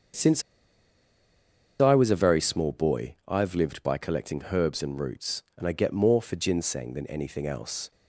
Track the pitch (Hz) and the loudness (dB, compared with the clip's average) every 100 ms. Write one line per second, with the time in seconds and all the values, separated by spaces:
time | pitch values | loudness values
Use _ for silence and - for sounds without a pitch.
0 | _ - 160 160 - _ _ _ _ _ | _ 0 2 2 -4 _ _ _ _ _
1 | _ _ _ _ _ _ _ - 135 139 | _ _ _ _ _ _ _ 2 4 6
2 | 117 95 92 82 - - 78 - 80 64 | 6 6 4 4 2 -2 -2 0 0 0
3 | 64 - - 98 98 90 78 - 69 69 | -4 -14 -4 -2 0 0 -2 -2 -2 -2
4 | - 78 - 73 - 92 82 71 76 69 | -2 -6 -4 -8 -2 0 0 -2 -8 -6
5 | 67 - - - _ - 87 82 104 101 | -8 -8 -10 -10 _ -6 -6 -2 -2 2
6 | 107 117 - 87 92 87 - 67 62 65 | 4 4 0 -4 0 0 -2 -6 -8 -8
7 | 69 76 71 - 73 65 - - - _ | -8 -6 -6 -6 -6 -6 -8 -10 -12 _